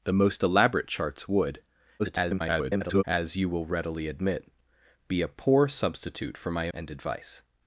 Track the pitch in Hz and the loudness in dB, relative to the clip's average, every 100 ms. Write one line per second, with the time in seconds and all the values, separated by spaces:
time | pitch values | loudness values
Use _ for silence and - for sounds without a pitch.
0 | - 95 101 - 92 95 123 98 - - | 0 4 4 4 4 6 4 2 -4 -4
1 | 78 - - 98 73 71 _ _ _ _ | -4 -6 0 0 0 -4 _ _ _ _
2 | 104 - 87 92 92 82 67 101 87 95 | -4 0 0 0 0 0 0 -2 0 0
3 | 90 87 82 95 92 85 82 85 82 80 | 2 -2 -2 -2 0 -2 -2 -2 -2 -4
4 | 78 73 95 85 - _ _ _ _ _ | -6 -2 -2 -2 -8 _ _ _ _ _
5 | _ 90 82 - - 135 143 - 87 76 | _ 0 0 0 4 4 4 2 -2 -4
6 | 82 - - - - 85 82 - 85 71 | -10 -8 -8 -6 -4 -2 -4 -6 -10 -8
7 | - - - - _ _ | -6 -6 -8 -14 _ _